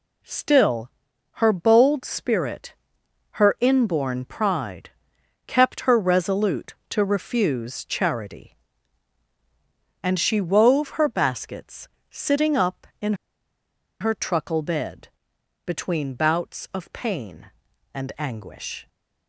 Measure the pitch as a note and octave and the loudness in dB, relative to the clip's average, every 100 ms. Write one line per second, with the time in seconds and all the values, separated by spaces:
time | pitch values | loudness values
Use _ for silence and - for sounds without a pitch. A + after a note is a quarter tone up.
0 | _ _ - - - C#4+ F3 A#2 A2+ _ | _ _ -12 -12 4 4 4 0 -8 _
1 | _ _ _ - A3 F#3 A3 A3+ C4+ D4 | _ _ _ 0 0 2 6 6 6 2
2 | - - - G#3 C3 - - _ _ _ | -6 -8 -2 -2 -2 -6 -14 _ _ _
3 | _ _ _ - G3+ - B3+ C4+ A3 D#3+ | _ _ _ 4 4 4 2 2 2 0
4 | C3+ B2+ B2+ - G#3 E3 A2 F2 - _ | 0 -4 -8 -2 0 0 -4 -8 -16 _
5 | _ _ _ _ - - B3+ - - A#3 | _ _ _ _ -2 2 2 2 0 2
6 | F3+ F3+ F3+ G3 G#3 C3+ - - _ - | 2 0 0 -2 -2 -2 -8 -20 _ -2
7 | F#3 G3+ - A#3+ F#3+ B2+ A#2 - - - | 0 -2 -2 0 0 0 -6 -10 -8 -2
8 | F3+ B2 G2+ D#2 - _ _ _ _ _ | -2 -2 -8 -14 -18 _ _ _ _ _
9 | _ _ _ _ _ _ _ _ _ _ | _ _ _ _ _ _ _ _ _ _
10 | F#3 F#3 - G#3+ F3 G3+ A#3 C#4 D4+ - | -2 0 0 0 2 6 6 4 0 -2
11 | D4+ F#3+ C#3+ B2 - G2 - - - _ | 0 2 0 -2 -10 -12 -12 -18 -18 _
12 | _ - - C#4+ D#4 C#4+ F3+ - _ _ | _ -10 -2 2 2 2 0 -2 _ _
13 | G#3 G3+ _ _ _ _ _ _ _ _ | -4 -4 _ _ _ _ _ _ _ _
14 | A3 - - E3 - D#3+ D3+ D#3+ G#2+ E2 | -4 -4 -2 -2 0 -4 -2 -4 -4 -8
15 | - _ _ _ _ _ - F3 - E3 | -20 _ _ _ _ _ -8 -6 -4 -4
16 | C#3 B2 D#3 E3+ - - - F#3+ - - | -4 0 0 0 -4 -12 -10 -10 -10 -8
17 | A#3+ E3+ G#2+ E2 G2 _ _ _ _ C#3 | -6 -4 -8 -14 -20 _ _ _ _ -8
18 | C3+ - C#3+ A2 F#2+ - - - - _ | -8 -6 -6 -6 -12 -14 -12 -14 -18 _
19 | _ _ | _ _